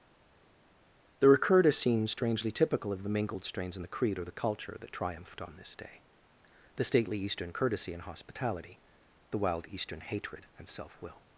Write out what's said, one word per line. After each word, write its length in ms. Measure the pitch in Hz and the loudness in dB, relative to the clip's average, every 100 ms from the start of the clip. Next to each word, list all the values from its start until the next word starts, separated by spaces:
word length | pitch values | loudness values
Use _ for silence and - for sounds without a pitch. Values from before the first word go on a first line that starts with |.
| _ _ _ _ - _ _ _ _ _ _ _ | _ _ _ _ -20 _ _ _ _ _ _ _
There 140 | 139 | 10
occurred 320 | 135 - 185 165 | 10 8 8 8
a 60 | |
scene 360 | - 123 113 110 | 6 2 4 2
strangely 440 | - 117 113 113 | 0 0 0 -2
typical 400 | - 160 104 104 | 0 2 2 -2
of 100 | 95 | -4
the 80 | 104 | -2
mingled 340 | 107 104 95 | 0 -2 -4
strains 320 | - - 92 92 | -8 -6 -6 -8
in 80 | |
the 60 | 90 | -10
creed 300 | - 117 92 | -2 -2 0
or 60 | |
the 80 | 87 | -8
culture 460 | - 113 107 - - | -4 -4 -2 -8 -12
that 120 | - | -14
triumphed 500 | - 90 85 87 - | -6 -6 -6 -14 -14
on 140 | 87 80 | -14 -12
this 200 | - - | -14 -14
day; 260 | - - _ _ _ _ - - - - | -16 -18 _ _ _ _ -20 -20 -18 -4
the 80 | |
stately 340 | 127 123 104 104 | 2 2 2 -4
Eastern 340 | 101 - 87 | -4 -6 -8
courtesy 400 | - 131 104 - | -2 -2 -2 -6
and 100 | 85 | -8
hospitality; 760 | 92 82 - - 123 90 - - _ - - _ _ | -10 -12 -14 -6 -4 -4 -10 -20 _ -20 -20 _ _
the 80 | 107 | -2
wild 300 | 98 85 - | -2 -2 -6
Eastern 320 | 95 - 80 | -8 -8 -8
hatred 460 | - 104 - - - - | -6 -6 -6 -14 -18 -16
and 100 | 82 | -10
self 340 | - 78 - | -10 -10 -12
will. 220 | 87 - - | -14 -14 -20